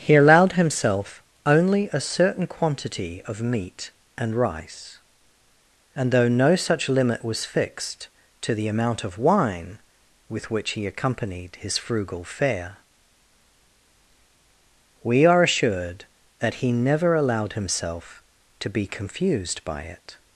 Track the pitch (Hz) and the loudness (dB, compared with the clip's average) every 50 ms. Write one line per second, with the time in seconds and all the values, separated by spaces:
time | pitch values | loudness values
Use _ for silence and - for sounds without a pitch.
0 | - - 151 147 143 151 156 170 185 185 - 180 175 156 - - - 113 98 98 | 6 6 8 8 10 10 10 8 8 6 4 2 2 2 0 0 0 0 0 0
1 | 101 - - - _ _ _ _ _ 147 147 160 175 190 196 202 202 202 - 143 | -4 -6 -14 -20 _ _ _ _ _ 4 4 4 4 4 2 0 0 -2 -4 -6
2 | - - - - 175 196 - 190 175 - - - 170 156 143 - - 110 - - | -6 -6 0 2 2 2 2 -2 -6 -6 -2 -2 -2 -2 -2 -4 -6 -10 -8 -8
3 | 98 85 85 95 - - 107 101 117 120 123 110 90 92 _ - - - _ _ | -8 -8 -10 -10 -10 -10 -8 -4 -4 -2 -2 -2 -4 -8 _ -16 -16 -16 _ _
4 | _ _ _ - 123 113 110 120 123 104 80 78 80 - - - - - - - | _ _ _ -6 -4 -2 0 0 0 0 -2 -8 -12 -14 -18 -18 -18 -20 -20 -20
5 | _ _ _ _ _ _ _ _ _ _ _ _ _ _ _ _ _ _ _ 143 | _ _ _ _ _ _ _ _ _ _ _ _ _ _ _ _ _ _ _ -4
6 | 131 123 120 127 120 120 120 123 131 151 185 175 - - 170 147 - - 131 131 | -2 2 4 4 4 4 4 4 4 4 4 2 2 -2 -2 -2 0 0 2 2
7 | 127 120 113 - - 113 110 - - - - 160 113 - - - - - - _ | 2 2 0 -2 -4 -6 -6 -6 -8 -4 -2 -2 -2 -2 -6 -12 -10 -10 -10 _
8 | - - _ _ _ _ _ _ - - 120 104 107 107 104 113 117 120 113 - | -18 -20 _ _ _ _ _ _ -6 -4 -4 -2 -2 -2 -2 -2 -2 -2 -2 -4
9 | - 101 90 101 120 156 196 208 151 110 92 85 85 90 85 - _ _ _ _ | -6 -10 -8 0 2 2 4 4 2 0 -2 -6 -10 -14 -16 -20 _ _ _ _
10 | _ _ _ _ _ _ 110 104 - - 113 107 - - - 113 104 98 - - | _ _ _ _ _ _ -10 -10 -6 -4 -6 -4 -4 -4 -6 -6 -6 -6 -6 -4
11 | - 131 120 - 123 101 90 90 90 90 - - - 98 - - - - 120 110 | -4 -4 -2 -4 -6 -8 -8 -12 -14 -16 -16 -12 -8 -6 -6 -6 -4 -4 -4 -4
12 | 98 92 92 87 90 - - - 143 135 113 90 87 90 98 - _ _ _ _ | -4 -6 -8 -12 -12 -12 -4 -2 -2 -2 -2 -4 -8 -12 -16 -20 _ _ _ _
13 | _ _ _ _ _ _ _ _ _ _ _ _ _ _ _ _ _ _ _ _ | _ _ _ _ _ _ _ _ _ _ _ _ _ _ _ _ _ _ _ _
14 | _ _ _ _ _ _ _ _ _ _ _ _ _ _ _ _ _ _ _ _ | _ _ _ _ _ _ _ _ _ _ _ _ _ _ _ _ _ _ _ _
15 | - 110 120 131 151 170 175 175 175 - - - 147 120 98 90 90 87 90 98 | -4 0 4 6 6 6 6 6 4 2 2 0 0 0 0 -2 -6 -8 -10 -14
16 | - _ _ _ _ _ _ _ - 113 - - 135 123 120 120 123 135 147 156 | -18 _ _ _ _ _ _ _ -4 -4 -2 -2 -2 0 0 2 2 0 0 2
17 | 180 175 165 156 147 127 113 110 107 101 - 110 101 90 - - - 85 85 85 | 2 2 2 2 2 0 0 -2 -4 -4 -6 -6 -4 -4 -4 -4 -6 -6 -8 -8
18 | - - - - _ _ _ _ _ _ _ _ - - 98 113 101 - - - | -12 -16 -20 -20 _ _ _ _ _ _ _ _ -10 -4 -4 -4 -4 -4 -8 -10
19 | 101 98 - - 180 196 160 107 90 87 - - _ 90 78 73 78 82 90 - | -10 -10 -6 -2 -2 0 0 -2 -4 -6 -10 -8 _ -8 -8 -8 -10 -12 -16 -18
20 | _ - - _ _ _ _ | _ -20 -20 _ _ _ _